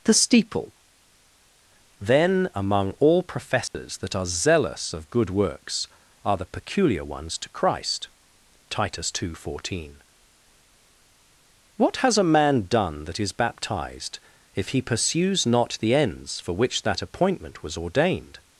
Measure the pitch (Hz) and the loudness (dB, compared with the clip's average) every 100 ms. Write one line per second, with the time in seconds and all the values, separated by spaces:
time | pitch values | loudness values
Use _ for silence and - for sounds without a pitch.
0 | - 220 - 240 - 82 - _ _ _ | 4 4 6 6 4 -4 -6 _ _ _
1 | _ _ _ _ _ _ _ _ _ _ | _ _ _ _ _ _ _ _ _ _
2 | 104 139 175 190 185 98 98 101 98 - | 2 4 6 2 0 -2 0 2 0 2
3 | 147 175 175 - - 123 - 76 64 - | 4 4 0 -10 -2 -4 -2 -10 -12 -10
4 | - 98 90 87 143 165 92 62 - 82 | -6 -4 -4 0 4 4 2 -4 -10 -10
5 | 76 120 95 95 92 67 - - - - | -2 0 0 2 0 -2 -10 -8 -8 -14
6 | _ _ 104 98 92 95 - - 175 87 | _ _ -2 -2 -4 -12 -6 0 2 0
7 | 71 67 82 - - - 185 87 - - | -6 -10 -10 -10 -10 -2 0 0 -6 -8
8 | - _ _ _ _ _ _ - 101 - | -10 _ _ _ _ _ _ -4 -4 -4
9 | - - 95 80 87 73 - 92 73 73 | -8 -6 -8 -8 -10 -10 -8 -8 -10 -18
10 | _ _ _ _ _ _ _ _ _ _ | _ _ _ _ _ _ _ _ _ _
11 | _ _ _ _ _ _ _ - 285 - | _ _ _ _ _ _ _ 2 2 4
12 | 254 208 180 156 147 135 92 117 90 73 | 2 4 4 6 6 2 2 0 0 -4
13 | 80 - 101 - 117 - - 95 67 65 | -10 -6 -6 -2 -4 -2 -6 -6 -6 -10
14 | - - _ _ _ - 95 131 - 113 | -14 -14 _ _ _ -6 -2 -2 -2 -2
15 | - 160 185 196 120 120 117 - 110 135 | 0 0 0 0 2 2 2 -2 2 2
16 | 127 67 65 - - 87 123 - 110 95 | 2 -2 -12 -10 -6 0 0 0 -2 -2
17 | - - 185 185 78 - 78 82 85 127 | -6 0 0 0 -8 -12 -10 -8 -2 2
18 | 175 113 64 - _ | 2 0 -6 -20 _